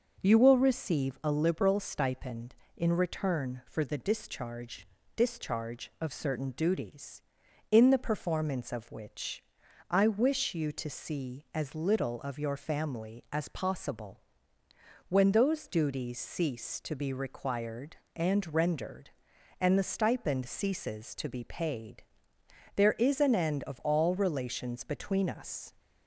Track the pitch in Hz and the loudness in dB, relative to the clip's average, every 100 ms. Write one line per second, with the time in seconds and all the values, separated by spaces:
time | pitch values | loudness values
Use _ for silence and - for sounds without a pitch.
0 | _ - 190 220 262 254 269 - - 156 | _ -2 4 8 8 8 4 0 -2 0
1 | 135 - 156 147 160 160 196 202 - - | 0 -2 -2 2 2 2 2 2 -4 -2
2 | 131 127 135 117 120 - - - 170 170 | -2 -2 -6 -8 -10 -16 -20 -2 0 2
3 | 180 - 196 170 127 127 - - 147 147 | 0 0 0 0 -2 -6 -6 -4 -2 -2
4 | 156 226 - - 120 120 120 - - _ | -2 -2 -4 -8 -8 -8 -10 -14 -18 _
5 | _ - 247 - - 117 113 120 - _ | _ 0 0 0 -4 -4 -4 -8 -14 _
6 | 156 - 147 131 135 127 165 180 104 - | -8 -4 -2 -2 -4 -2 0 0 -6 -12
7 | - - _ _ _ _ _ 220 254 262 | -18 -18 _ _ _ _ _ 8 8 6
8 | - 214 - 156 156 131 - 123 - 120 | 2 -2 0 0 0 -2 -4 -6 -6 -12
9 | 104 - - - _ _ _ - _ 180 | -12 -10 -10 -10 _ _ _ -20 _ 4
10 | 214 196 254 269 - 165 156 - 151 - | 4 4 2 2 -2 -2 -2 -2 -8 -8
11 | - 147 127 127 _ 160 147 156 170 214 | -6 -4 -4 -8 _ -6 -4 -2 0 2
12 | 127 120 139 135 147 139 - 147 156 123 | 0 -4 -8 -4 -4 -4 -4 -2 -2 -6
13 | 110 113 _ 147 - - 185 190 - 113 | -10 -14 _ -6 -6 -4 -2 -2 -6 -6
14 | 104 - _ _ _ _ _ _ - - | -10 -14 _ _ _ _ _ _ -20 -20
15 | _ 190 196 208 277 311 - 170 147 131 | _ 4 4 4 4 0 -2 0 0 0
16 | 123 120 - - 165 120 - - - 135 | -6 -8 -10 -2 -2 -2 -10 -12 -8 -6
17 | 143 131 135 - 135 120 117 113 147 - | -4 -4 -8 -6 -4 -4 -4 -8 -12 -16
18 | _ - 170 202 175 156 170 165 113 135 | _ -2 2 2 0 0 2 0 -6 -12
19 | - _ _ _ _ _ 185 190 185 - | -18 _ _ _ _ _ 4 4 2 0
20 | 220 247 - 131 127 - 196 190 123 107 | 0 2 0 -2 -4 -4 -4 -2 -6 -8
21 | 107 - 143 123 117 - 165 117 113 - | -12 -8 -6 -6 -8 -4 -4 -4 -8 -16
22 | - _ _ _ _ - - - 202 - | -20 _ _ _ _ -20 -8 4 4 6
23 | 254 277 285 214 160 147 - 131 147 151 | 2 4 4 4 2 -2 -4 -6 0 2
24 | 165 180 190 143 127 - 123 120 - 143 | 2 2 0 0 -4 -6 -6 -6 -6 -8
25 | - 196 185 143 - - - _ _ _ | -2 0 0 -4 -12 -14 -14 _ _ _